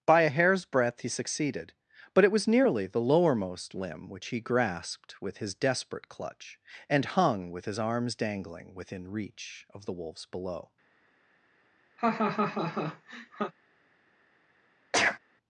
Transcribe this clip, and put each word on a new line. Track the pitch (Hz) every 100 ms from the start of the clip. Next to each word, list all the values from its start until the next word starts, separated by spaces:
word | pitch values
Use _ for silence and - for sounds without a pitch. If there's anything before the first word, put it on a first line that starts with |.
| -
By | 165
a | 156
hair's | 139 175 190
breadth | - 135 120 -
he | 120
succeeded. | - 123 - 147 101 82 _ _ - -
But | -
it | 190
was | 214 220
nearly | 233 269 120 95
the | 120
lowermost | 120 160 170 120 92 90 -
limb | 90 92 82 92
which | 95 -
he | 120
grasped | - 120 113 85 - - - -
with | 92 -
his | 104
desperate | - 135 127 - - -
clutch, | - 85 - - - - - -
and | 143
hung | - - 170 104 87
with | 87
his | 110 104
arms | 110 120 120
dangling | 107 110 101 82 85 90
within | 92 90 95 90
reach | 107 98 - - - -
of | 104
the | 101
wolves | 90 80 80
below. | - 92 92 85 - _ _ _ _ _ _ _ _ _ _ _ _ _ 233 220 208 208 202 - 160 190 151 - _ - - - 190 _ _ _ _ _ _ _ _ _ _ _ _ _ _ - - - _ _